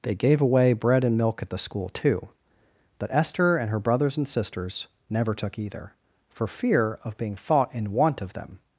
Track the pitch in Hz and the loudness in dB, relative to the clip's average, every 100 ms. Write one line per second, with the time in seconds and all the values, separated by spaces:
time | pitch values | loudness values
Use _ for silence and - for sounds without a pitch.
0 | - 98 127 147 135 131 127 113 117 131 | -4 0 4 4 4 6 4 4 2 2
1 | 123 113 113 - - 92 - 104 90 - | 4 2 0 -2 -8 -8 -6 -6 -8 -2
2 | 147 98 - _ _ _ _ _ _ _ | 0 0 -6 _ _ _ _ _ _ _
3 | 104 139 165 - 175 170 113 110 110 123 | -2 0 0 0 2 2 0 -2 0 2
4 | 143 143 139 120 104 - 92 - - _ | 0 -2 -2 -2 -2 -6 -8 -10 -14 _
5 | _ 110 113 104 101 - 104 - - _ | _ -2 -2 -2 -6 -6 -10 -10 -14 _
6 | _ _ _ - 107 - 247 160 110 - | _ _ _ -6 -6 -2 2 2 2 -2
7 | 113 - 110 98 - 151 123 123 104 107 | -10 -6 -8 -8 2 2 2 -2 -4 2
8 | 156 - 92 - 71 95 _ | 2 0 -8 -8 -12 -16 _